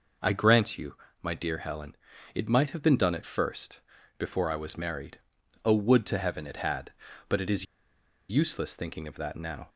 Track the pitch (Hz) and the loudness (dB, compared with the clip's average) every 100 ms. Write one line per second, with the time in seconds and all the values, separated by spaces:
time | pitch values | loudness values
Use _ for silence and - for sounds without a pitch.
0 | _ _ - 101 107 117 107 - 73 - | _ _ -2 4 6 6 4 -6 -10 -12
1 | - _ 85 85 82 80 80 76 76 - | -20 _ -6 -4 -4 -4 -6 -8 -10 -16
2 | _ - - - 110 120 147 165 160 123 | _ -20 -8 -6 2 2 2 0 4 4
3 | 90 85 - - 82 - - - _ - | 4 0 -4 -2 -2 -2 -12 -14 _ -20
4 | _ _ 82 95 85 78 78 - 85 76 | _ _ -4 -2 -2 -2 -2 -2 -4 -6
5 | 78 - _ _ _ _ 113 107 104 123 | -10 -16 _ _ _ _ 2 4 6 4
6 | 104 98 92 85 71 - 78 69 69 _ | 4 -2 -2 -4 -10 -6 -4 -4 -8 _
7 | - - _ 101 95 101 - _ _ _ | -20 -20 _ -2 0 -2 -4 _ _ _
8 | _ _ - 113 165 - 78 - 82 78 | _ _ -2 0 0 -2 -6 -6 -8 -8
9 | 76 73 76 73 80 76 - | -10 -8 -8 -6 -8 -10 -12